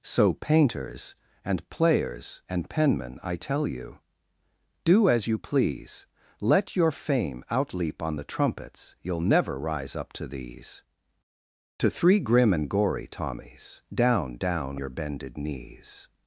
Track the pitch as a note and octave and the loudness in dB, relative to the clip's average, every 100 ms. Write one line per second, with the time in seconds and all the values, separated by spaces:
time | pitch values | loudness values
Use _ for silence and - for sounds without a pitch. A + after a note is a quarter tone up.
0 | - - G2+ E2 - D#3 C#3 D#2+ A#1+ B1 | -2 2 4 2 2 4 4 2 -8 -10
1 | - - _ _ G#2 F#2 - - E3 A#2+ | -14 -18 _ _ -4 -4 -4 0 2 4
2 | C2 A#1+ - - _ F2+ - - D3+ D2 | 0 -6 -14 -18 _ -4 -2 0 2 2
3 | B1 C2 F2 F2+ - C#3+ B2 B1 A#1+ A#1 | -4 -8 -6 -6 -4 -2 -2 -4 -10 -14
4 | _ _ _ _ _ _ _ _ - G3+ | _ _ _ _ _ _ _ _ 4 6
5 | G3 A#2+ A#2 A2 - C#3+ F#2+ B1 A1 - | 6 4 2 -2 0 2 2 0 -10 -18
6 | - _ _ _ G#2 E3 G3+ F#3 E3 - | -20 _ _ _ 2 2 2 0 0 0
7 | - C3+ E2 B1+ - A#2 C#3 F2+ E2 - | -2 0 0 -4 -4 -2 -2 -2 -2 -2
8 | D#2+ D2+ C#2+ - C#3 - A#1+ - - _ | -4 -4 -6 0 0 0 -12 -14 -18 _
9 | F2 E2+ F2 D#3+ A#2 C2+ D#2 D2+ C2+ D2+ | -4 0 2 2 2 -4 -4 -4 -4 -8
10 | D2 - C#2+ C2+ B1 B1 - - _ _ | -8 -10 -8 -8 -8 -12 -16 -18 _ _
11 | _ _ _ _ _ _ _ _ A2 - | _ _ _ _ _ _ _ _ 0 4
12 | E3+ G3+ C3 A#2+ A#2+ E2 D2 G2 G2+ C2 | 4 4 4 6 6 4 2 2 2 0
13 | A1+ - D2+ A#1+ A#1+ - - - _ G#2 | -6 -6 -4 -4 -12 -18 -18 -20 _ 2
14 | A#2+ A2+ C2+ B1 F2+ E2+ C2+ C#2 C2+ C2 | 2 2 -2 -4 -2 -2 -4 -6 -6 -6
15 | D2+ C#2+ C2+ B1+ D2+ C2+ A1+ A1+ - - | -4 -4 -6 -6 -4 -6 -10 -16 -16 -18
16 | - _ | -20 _